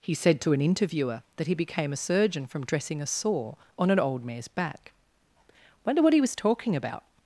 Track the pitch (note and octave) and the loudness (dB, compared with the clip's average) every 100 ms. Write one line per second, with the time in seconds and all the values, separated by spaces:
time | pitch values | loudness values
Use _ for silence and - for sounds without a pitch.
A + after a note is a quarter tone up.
0 | - D#3 F3+ D#3 E3 C#3 D3+ F#3 F#3 D#3+ | -4 2 4 4 2 2 2 2 0 0
1 | B2+ A2+ _ - D#3+ E3+ E3 - D3 C#3 | -2 -4 _ -8 -4 -2 -2 -2 -4 -4
2 | - F3+ G#3+ D#3+ C3 D3+ B2+ D#3 - D3+ | 0 2 2 -2 -6 -8 -4 -4 -4 -6
3 | C#3+ - G#3+ F3 A2 - _ - F#3 F#3+ | -4 -4 -2 -2 -4 -12 _ -2 2 4
4 | C3+ B2+ A#2+ A#2+ - - F3 - - _ | 2 -2 -8 -10 -8 -6 -6 -8 -20 _
5 | _ _ _ _ _ _ _ _ - D4 | _ _ _ _ _ _ _ _ 0 4
6 | D#4+ D#4 C4 - G#3 A#3+ A#3+ D3+ A#2 - | 6 6 2 2 0 0 0 -2 -2 -10
7 | _ _ | _ _